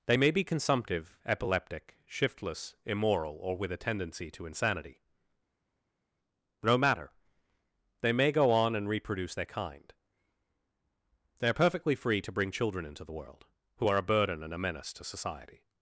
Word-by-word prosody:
They 120 - +6
may 140 +4 +7
be 195 +3 +2
consumptive, 110 - -1
epileptic, - - -2
shiftless, - - -3
immoral, 100 -8 0
or 90 0 -3
with 95 -1 -4
a 90 - -4
tendency 90 -7 -5
to 85 - -13
insanity. 80 -2 -2 1.6
No 120 +2 +6
matter. 140 +1 +3 0.9
They 115 -1 +4
may 135 +5 +5
go 145 -4 +6
on 115 0 +4
and 100 -1 -3
reproduce 105 -4 -3
their - - -4
kind. - - -9 1.4
They 120 - +1
are 115 - +4
perfectly 170 -3 +3
free 110 -6 0
to - - -9
bring 100 -1 0
children 95 -7 -2
into 75 0 -13
the 80 - -14
world, 75 -3 -13 0.3
who - - +1
are 100 -1 +5
a - - +1
burden 100 -6 +2
and 80 +1 -8
a - - -7
menace 90 -3 -4
to - - -15
society. - - -8
105 Hz, 160 wpm, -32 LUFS, 90-120 Hz, 1.6 s, may